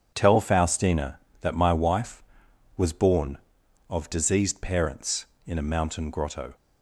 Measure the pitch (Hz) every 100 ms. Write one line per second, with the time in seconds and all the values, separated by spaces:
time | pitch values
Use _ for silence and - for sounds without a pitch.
0 | _ - 101 110 - 95 87 - 98 82
1 | 69 - _ _ 87 80 87 82 82 92
2 | 117 - - - _ _ _ - 90 -
3 | 95 87 69 69 _ _ _ _ _ 90
4 | 78 85 78 98 98 - - 90 78 65
5 | - - - _ - 85 73 80 78 -
6 | 78 78 73 - 62 - _ _